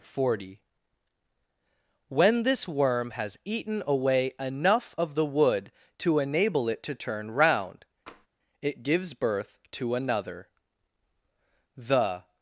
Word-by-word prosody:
Forty 105 -7 -3 1.5
"When 215 +7 +5
this 260 -3 +4
worm 130 -6 0
has 105 -3 -4
eaten 215 0 -4
away 130 -2 +2
enough 150 - +1
of 165 -3 -3
the 155 - +3
wood 140 -9 +2 0.3
to 160 -4 +3
enable 150 - +1
it 115 - -4
to 145 - -3
turn 110 -2 -6
round, 155 +5 +3 0.8
it 145 -3 -4
gives 165 +3 0
birth 105 -4 -3
to 120 -1 -2
another. 125 0 -3 1.3
The 120 -8 0
135 Hz, 110 wpm, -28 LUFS, 120-165 Hz, 1.5 s, When